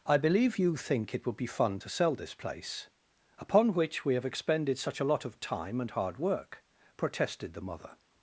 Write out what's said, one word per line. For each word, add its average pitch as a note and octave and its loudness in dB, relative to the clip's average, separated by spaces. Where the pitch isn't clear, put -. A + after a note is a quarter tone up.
"I D3 4
believe F#3+ 4
you F3 4
think A#2+ 0
it - -6
would A2+ -2
be B2 -4
fun G2+ 0
to G2 -12
sell E3 2
this E2+ -10
place, - -10
upon A3 6
which D#3+ 0
we C3 4
have B2 0
expended C#3+ 0
such - -4
a C#3 2
lot C#3+ 2
of A#2 -10
time G2+ -4
and A#2 -6
hard F#2+ -2
work," E3+ -4
protested - -4
the E2+ -10
mother. F2 -10